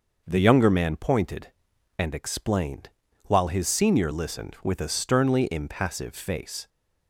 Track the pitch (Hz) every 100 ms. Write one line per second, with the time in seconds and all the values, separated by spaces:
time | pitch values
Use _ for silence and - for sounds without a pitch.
0 | _ _ - 92 101 135 113 90 85 78
1 | - 127 87 78 - _ _ _ _ -
2 | 82 73 - - - 101 76 67 - _
3 | _ _ _ 101 87 95 87 - 214 151
4 | 80 78 80 - 53 - - 92 - -
5 | - 127 135 127 127 80 73 - 95 -
6 | 62 - - 76 - - - _ _ _